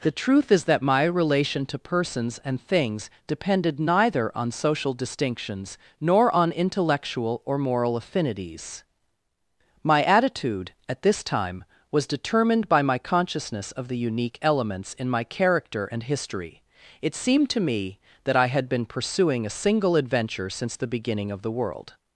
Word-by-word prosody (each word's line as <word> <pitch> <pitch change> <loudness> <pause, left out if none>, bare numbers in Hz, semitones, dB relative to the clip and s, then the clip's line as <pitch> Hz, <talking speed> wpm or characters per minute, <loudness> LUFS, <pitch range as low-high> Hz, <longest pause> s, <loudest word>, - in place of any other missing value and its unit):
The 155 - +2
truth 270 - +3
is 190 -7 +7
that - - +3
my 135 +1 +4
relation 150 -4 +1
to 140 - -6
persons 140 -10 -3
and 130 -2 -4
things 120 - -1 0.2
depended 170 -1 0
neither 170 - +2
on 120 +1 -2
social 145 +2 -1
distinctions 115 -6 -5 0.2
nor 195 +10 +5
on 170 -1 +4
intellectual 145 - -1
or 140 +1 -1
moral 120 -3 0
affinities. 105 - -5 1.0
My 150 -1 +5
attitude, 140 - +2 0.2
at 125 +5 -6
this 205 +1 +3
time, 90 -2 -4 0.3
was 150 -2 +1
determined 225 +7 +2
by 155 -4 +6
my 130 -2 +2
consciousness 155 - -2
of 130 -1 -9
the 125 - -4
unique 120 0 -3
elements 120 -11 0
in 130 -1 -5
my 120 -2 0
character 170 - 0
and 115 +3 -7
history. 110 - -6 0.4
It 155 -1 -1
seemed 260 - +3
to 240 - +1
me 100 - -2 0.2
that 135 -1 +2
I 125 0 +6
had 130 0 -1
been 125 -2 -1
pursuing 130 - 0
a 105 - -6
single 205 -4 +2
adventure 120 -9 0
since 115 +6 -5
the 130 -1 -6
beginning 110 -4 -3
of 100 -1 -9
the 115 - -3
world. 125 +2 -6
135 Hz, 155 wpm, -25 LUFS, 115-170 Hz, 1.0 s, is